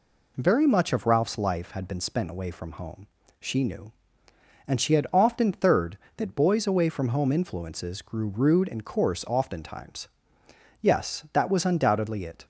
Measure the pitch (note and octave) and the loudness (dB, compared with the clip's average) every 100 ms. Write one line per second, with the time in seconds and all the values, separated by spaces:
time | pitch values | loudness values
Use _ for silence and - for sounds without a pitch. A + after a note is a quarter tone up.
0 | _ _ _ - C3+ B3 D4+ G3+ - A#2 | _ _ _ -2 2 4 4 4 2 0
1 | A#2 A2+ A2+ - G2 F2 F2 G2+ F#2 F2+ | 2 2 2 -2 -2 -2 -4 -8 -6 -8
2 | - A#2 F2+ F2+ F#2 E2+ E2+ D#2+ E2+ - | -4 -4 -4 -4 -6 -6 -10 -8 -12 -12
3 | G2+ _ _ _ - C3 B2+ F2 A2 _ | -20 _ _ _ -2 0 0 -4 -14 _
4 | _ _ _ _ _ _ - C3 - D3+ | _ _ _ _ _ _ -4 -2 2 2
5 | - F#3 A3+ - A3 - F#3+ A#2 E2+ G2 | 4 2 2 2 0 2 4 4 0 -10
6 | - - G#3+ - D#3+ A3 G#3 F#3+ E3 - | -20 -10 -8 0 2 2 0 0 0 0
7 | C3 C#3 C3+ D3+ F3+ F2 E2 D#2+ F2+ F#2 | -2 0 0 0 -2 -6 -8 -8 -8 -8
8 | - A2+ G#2+ G2+ C#3+ F3 F#3 A2+ - A3 | -8 -4 -4 2 4 4 2 -4 -6 -2
9 | C#3 F2 - B2 - E2+ D#2+ - - - | 0 -2 -2 -2 -2 -8 -10 -14 -14 -18
10 | - _ _ _ _ - _ _ G#3 - | -18 _ _ _ _ -20 _ _ 2 2
11 | - - - D3 F#3 F#3+ F3+ F3 C3 G#2 | -2 -12 -2 -2 0 0 0 2 2 2
12 | G#2+ G#2+ E2+ - | 0 -4 -8 -12